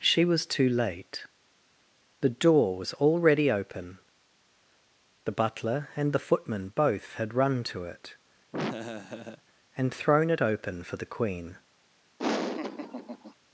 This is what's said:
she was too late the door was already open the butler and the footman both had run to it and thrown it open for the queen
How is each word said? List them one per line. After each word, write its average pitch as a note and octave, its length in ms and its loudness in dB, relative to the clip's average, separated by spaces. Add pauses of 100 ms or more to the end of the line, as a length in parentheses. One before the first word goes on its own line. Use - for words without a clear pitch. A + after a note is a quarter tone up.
she - 220 4
was E3+ 220 2
too C3 200 2
late A2+ 600 -2 (920)
the C#3 80 4
door B2 460 6
was F#2 200 -8
already D3+ 560 4
open F#2+ 480 -4 (1300)
the - 60 -2
butler A#2 640 -2
and D3 160 0
the C#3+ 140 -2
footman G2+ 440 -2
both B2 440 0
had A2+ 220 -6
run C3 300 0
to - 180 -6
it - 320 -12 (1600)
and C3 180 0
thrown D#3 360 4
it E3 100 0
open G#2 420 0
for - 140 -8
the - 160 -10
queen F2+ 460 -4 (2000)